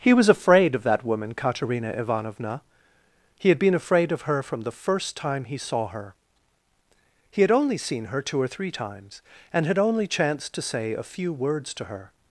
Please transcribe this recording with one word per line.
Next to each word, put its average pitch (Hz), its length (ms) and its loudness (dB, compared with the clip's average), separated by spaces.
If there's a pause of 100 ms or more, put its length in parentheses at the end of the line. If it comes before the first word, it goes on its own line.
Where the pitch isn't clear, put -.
He 247 140 6
was 240 120 6
afraid 185 460 6
of 127 80 -4
that 110 240 2
woman, 110 300 -2
Katerina 120 600 -4
Ivanovna. 110 680 -6 (760)
He - 120 4
had 165 100 6
been 190 160 4
afraid 170 360 2
of 160 120 -4
her 143 180 0
from 117 220 -8
the 113 80 -4
first - 440 -4
time 139 300 -6
he 127 140 -10
saw 113 300 -4
her. 101 260 -12 (1120)
He - 120 0
had 196 100 6
only 262 260 2
seen 117 280 -6
her 107 140 -4
two 139 220 -2
or 131 60 0
three 190 240 -8
times, 101 500 -10 (320)
and 165 140 0
had 180 100 0
only 214 300 0
chanced 147 480 -2
to 117 60 -6
say 110 320 -4
a 117 100 -6
few 180 280 -6
words 143 440 -4
to - 80 -10
her. 98 280 -12 (200)